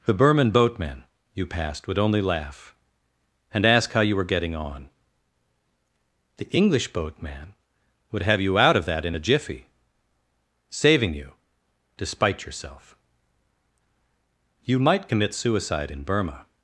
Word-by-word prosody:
The 115 Hz, -, +3 dB
Burman 140 Hz, -2 st, +5 dB
boatmen 105 Hz, -, +1 dB, 0.3 s
you 95 Hz, -, -5 dB
passed 80 Hz, -4 st, -8 dB
would 95 Hz, +1 st, -3 dB
only 105 Hz, 0 st, +2 dB
laugh 80 Hz, -7 st, -5 dB, 0.8 s
and 105 Hz, -1 st, +1 dB
ask 120 Hz, +1 st, +5 dB
how 115 Hz, -3 st, +2 dB
you 105 Hz, -1 st, +1 dB
were 95 Hz, -2 st, -3 dB
getting 85 Hz, -1 st, -2 dB
on. 70 Hz, -3 st, -11 dB, 1.5 s
The -, -, -11 dB
English 180 Hz, -, +2 dB
boatman 80 Hz, 0 st, -10 dB, 0.6 s
would -, -, -5 dB
have 105 Hz, -2 st, +2 dB
you 95 Hz, 0 st, 0 dB
out -, -, +7 dB
of -, -, +1 dB
that 80 Hz, +1 st, -4 dB
in 85 Hz, -1 st, -4 dB
a 85 Hz, -, -5 dB
jiffy, 75 Hz, -, -1 dB, 1.0 s
saving 145 Hz, -, +3 dB
you 70 Hz, -1 st, -14 dB, 0.6 s
despite -, -, -2 dB
yourself. -, -, -14 dB, 1.7 s
You 130 Hz, +1 st, +1 dB
might 165 Hz, +9 st, +2 dB
commit 105 Hz, -3 st, -1 dB
suicide 105 Hz, -10 st, -3 dB
in 70 Hz, 0 st, -12 dB
Burma 85 Hz, -6 st, -4 dB
95 Hz, 135 wpm, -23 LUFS, 75-115 Hz, 1.7 s, out